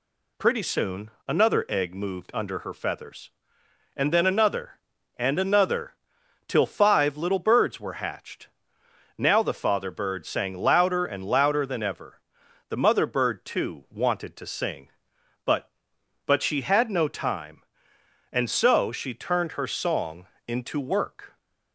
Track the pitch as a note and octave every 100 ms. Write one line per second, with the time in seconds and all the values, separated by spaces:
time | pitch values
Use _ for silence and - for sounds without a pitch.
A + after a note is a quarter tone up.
0 | _ _ _ _ A3 A#3+ - - G#2 F#2
1 | A2 _ - D3+ A3 D3 - G2+ F#2 F#2
2 | G2+ F#2 - - G2+ F#2 G2 - G#2 F2
3 | D2 - - _ _ _ _ _ _ -
4 | C#3+ E3+ F#3 G3 G#3+ G#2 D2 - _ _
5 | _ - B2+ D3+ F#3+ G3+ F#3 E2+ C#2+ _
6 | _ _ _ _ - D#3+ B2+ - G#3 F#3
7 | D3 C#3+ F3 F#3+ G3+ A#3 E3 - G2+ F2+
8 | F#2 D2 - - - _ _ _ _ _
9 | _ - C#3 G#3 F3 - A2+ G2+ F#2+ F2
10 | G2 F#2 - B2 F#2+ F#2 A#2 D#3+ F3+ F3+
11 | F3+ G2 F#2+ B2+ C#3+ D3 C#3 B2 G#2 F#2
12 | C#2+ _ _ _ _ _ _ A#2 F3+ A3
13 | D3 C3+ B2 G#2+ - F#3 C3 D2+ _ G#2
14 | B2 A2 F#2 - F2 - A2+ D2 C#2 _
15 | _ _ _ _ - G#2+ _ _ _ _
16 | _ _ - C#3+ - D3 B2 G3+ A#3+ F#3
17 | D#3 - C3+ F#2 D2+ D#2 _ _ _ _
18 | _ _ _ B2+ A#2+ - B3 G3+ G#2 B2+
19 | - C#3 - F3+ E3+ - C3 - F3 D3
20 | E2 E2 F#2 _ - A#2+ B2 D3 C3 G3
21 | - - - _ _ _ _